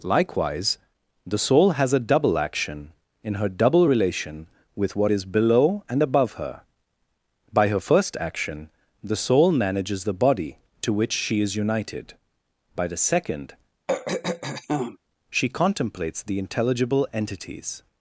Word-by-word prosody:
Likewise, - - 0 0.5
the 105 +4 -2
soul 135 - +6
has 140 -4 +1
a 140 - +5
double 120 - +2
action 75 +1 -4 0.3
in 105 -2 -4
her 105 0 -1
double 125 - +5
relation 85 - 0 0.3
with 100 -2 -2
what 105 +1 +2
is 100 -2 0
below 115 - +3
and 135 +5 0
above 135 -5 +3
her. - - -9 0.9
By 105 -1 +4
her 100 -2 0
first - - +3
action, 75 +1 -5 0.3
the 110 +1 -3
soul 145 - +5
manages 100 - -1
the 105 -2 -2
body 90 - +1 0.2
to 110 - 0
which 110 +3 0
she 105 -2 0
is 100 0 -1
united; 110 0 -4 0.6
by 90 - -1
the 85 -1 -7
second, 90 - 0 1.7
she 130 - +1
contemplates 130 - -2
the 100 -1 -4
intelligible 125 +6 0
entities. 105 -3 -7
105 Hz, 135 wpm, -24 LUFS, 95-130 Hz, 1.7 s, soul